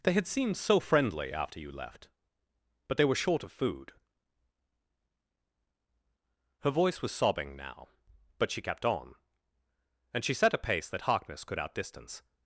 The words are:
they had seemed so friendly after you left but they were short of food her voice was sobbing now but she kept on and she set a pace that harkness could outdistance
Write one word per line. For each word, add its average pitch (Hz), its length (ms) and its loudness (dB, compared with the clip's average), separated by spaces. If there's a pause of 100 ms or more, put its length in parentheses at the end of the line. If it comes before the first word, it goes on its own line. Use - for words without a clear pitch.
they 180 100 4
had 190 140 2
seemed 247 300 0
so 202 220 6
friendly 78 540 2
after 76 260 -4
you 73 120 -10
left 67 380 -12 (840)
but 131 60 0
they 147 80 6
were 131 100 4
short 170 260 2
of - 120 -14
food 71 400 -2 (2750)
her 143 100 0
voice 170 320 2
was - 120 -4
sobbing 73 420 0
now 67 320 -14 (500)
but - 140 0
she 107 100 -6
kept - 220 -6
on 87 320 -2 (1000)
and 120 120 -4
she 139 80 0
set 220 200 4
a - 40 -2
pace 87 320 -2
that - 140 -6
harkness - 420 -2
could 90 120 -4
outdistance - 640 -8 (240)